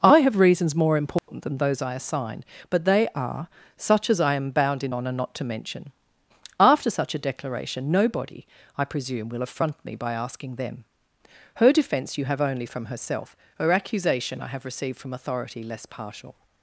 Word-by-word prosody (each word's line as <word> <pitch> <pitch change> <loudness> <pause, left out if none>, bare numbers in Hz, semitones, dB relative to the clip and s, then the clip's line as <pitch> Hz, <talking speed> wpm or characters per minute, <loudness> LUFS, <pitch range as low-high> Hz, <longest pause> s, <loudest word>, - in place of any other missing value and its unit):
I 315 +2 +11
have 270 -5 +4
reasons 180 -4 +6
more 160 -1 +4
important 150 +4 -4
than 140 - -4
those 140 -2 +1
I 125 - -3
assign, 130 -3 -5 0.3
but 175 -2 +1
they 200 +4 +5
are 145 +4 -5 0.3
such 215 0 +3
as 225 -5 +4
I 145 -4 +4
am 135 -1 -2
bound 140 0 +1
in 130 -2 -3
honour 125 +1 -3
not 125 0 -4
to 145 - -5
mention. 115 +4 -8 0.7
After 290 -5 +8
such 190 - -2
a 145 - -5
declaration, 135 +1 -5
nobody, 210 +6 0 0.3
I 140 - +1
presume, 130 -6 -5
will 120 +1 -5
affront 150 +4 -3
me - - -9
by 120 -1 -4
asking 125 +3 -7
them. 120 -2 -8 0.7
Her 250 +4 +8
defence 275 - 0
you 140 -2 -3
have 145 0 -2
only 130 -4 -1
from 115 -1 -8
herself, - - -6 0.2
her 165 +2 +3
accusation 185 - 0
I - - -8
have 135 +1 -9
received 130 0 -6
from 130 -2 -11
authority 125 -2 -6
less 115 -1 -9
partial. - - -13
140 Hz, 185 wpm, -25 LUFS, 125-170 Hz, 0.7 s, I